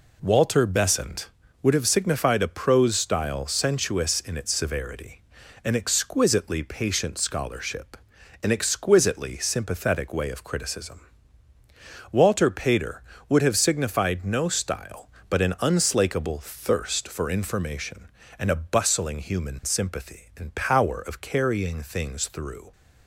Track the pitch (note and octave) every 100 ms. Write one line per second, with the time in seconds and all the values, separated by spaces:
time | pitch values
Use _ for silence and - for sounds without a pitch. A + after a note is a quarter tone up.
0 | _ _ F#2 A2+ D#3+ D3 A#2 F#2 F#2+ -
1 | - - - _ _ _ C3 D3 A#2 G3+
2 | F#3 D3 C3+ A#2 F#2+ - - B2+ B2+ G#2
3 | - F2 D2+ C#2 C#2 - C#3 C#3 - G2
4 | D#2+ - - D#2 - - D#2 C#2+ B1 -
5 | - - _ - - - - A#2 - -
6 | - C4 A3 G#2+ - E2 D2+ - A2 F#2+
7 | E2 - - - B1+ B1 - - - -
8 | _ _ - - G2+ A2+ - - - G3
9 | G#2 - C#2 B1 - B2+ G2+ F2 - D#2+
10 | C2+ D#2+ C#2+ B1+ - D2+ - - E2 -
11 | - _ _ _ _ _ _ - - -
12 | - A2+ F#3 G#3+ D3+ - C3 A#2 C2 -
13 | - - - C#3+ C#3+ G#2 - D3 B2+ -
14 | F#2+ F2+ F#2 A#2 E3 - - - - -
15 | - - - F#2+ F#2 F#2 C3+ F3 - A2
16 | F#2+ E2+ D#2+ D2+ - - - A2+ - -
17 | - - D#2 F#2+ G2 G#2+ D2+ C#2+ - -
18 | - _ - - F#2+ D#2+ D#2+ A2+ - -
19 | D#2+ D2+ D2+ F#2+ D2 C#2 - - F#2+ C#2
20 | - - - - D2+ - - C3 F#2 C2
21 | - - - C#3 C3 A2 F2+ E2 D2 F#2
22 | D2 C#2 - - C#2+ A1+ - _ _ _